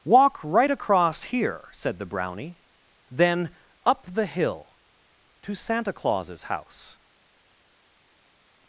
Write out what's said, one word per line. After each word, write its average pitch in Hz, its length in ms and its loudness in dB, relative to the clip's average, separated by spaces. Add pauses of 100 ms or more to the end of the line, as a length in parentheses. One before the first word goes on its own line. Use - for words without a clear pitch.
"Walk 254 400 4
right 214 280 2
across 180 540 2
here," 120 460 -4
said 107 280 -6
the 98 80 -6
Brownie, 95 560 -6 (480)
"then 175 400 2 (320)
up - 240 0
the 185 200 -4
hill 127 520 -4 (640)
to 208 120 -8
Santa 226 380 -4
Claus's 92 520 -4
house." - 540 -10 (1700)